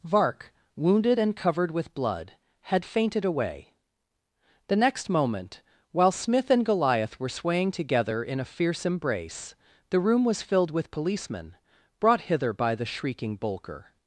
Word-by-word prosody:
Vark, 200 +4 +1 0.2
wounded 215 +9 +4
and 215 -2 +2
covered 175 -1 0
with 165 -1 -4
blood, 105 - -4 0.3
had 185 -1 -1
fainted 220 -2 0
away. 175 -6 -3 0.9
The 200 - +2
next 250 -1 +2
moment, 115 - -1 0.3
while 180 +3 +5
Smith 250 +7 0
and 240 -3 +5
Goliath 130 - +1
were 130 0 -4
swaying 175 +6 -1
together 120 - -1
in 135 +1 -5
a 130 - -4
fierce 170 +3 -2
embrace, 175 - -4 0.3
the 185 - +3
room 230 +6 +4
was 225 -5 +1
filled 185 -4 +2
with 165 +1 -4
policemen, 150 - -5 0.4
brought 230 +2 +5
hither 145 -10 -1
by 115 +2 0
the 120 +1 -5
shrieking 115 -4 -5
Bolker. 100 -3 -7
170 Hz, 150 wpm, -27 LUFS, 120-200 Hz, 0.9 s, while